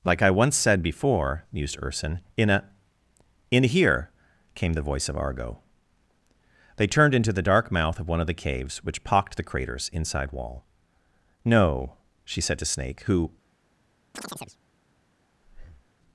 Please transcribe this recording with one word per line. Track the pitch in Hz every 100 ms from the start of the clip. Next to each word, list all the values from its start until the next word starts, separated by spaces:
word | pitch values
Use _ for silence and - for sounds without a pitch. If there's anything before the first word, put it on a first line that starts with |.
"Like | 90 87
I | 98
once | 92 135 -
said | 117 98
before," | 82 76 139 104 67 76 _
mused | 87 69 73
Urson, | 71 - 76 85 _
"In | - 107
a..." | 98 - _ _ _ _ _ _ _ _
"In | 123
here," | 127 165 143 64 - _ _ _ _
came | - 90
the | 80 73
voice | 69 -
of | 71
Argo. | 71 64 58 - _ _ _ _ _ _ _ _ _ _ _ -
They | 104
turned | - 147
into | 127 110
the | 98
dark | 90 101 -
mouth | 87 80 85
of | 82
one | 82
of | 82
the |
caves | 82 - 64 67 -
which | - -
pocked | - 98 - -
the |
crater's | 85 71 62 60 -
inside | - 78 71 69
wall. | 69 60 64 _ _ _ _ _ _ _ _
"No," | 117 117 90 65 65 - _ _
she | - -
said | - 80
to |
Snake, | - - 65 -
who | - 92 80 _ _ _ _ _ _ _ _ - - - - _ _ _ _ _ _ _ _ _ _ - - - _ _ _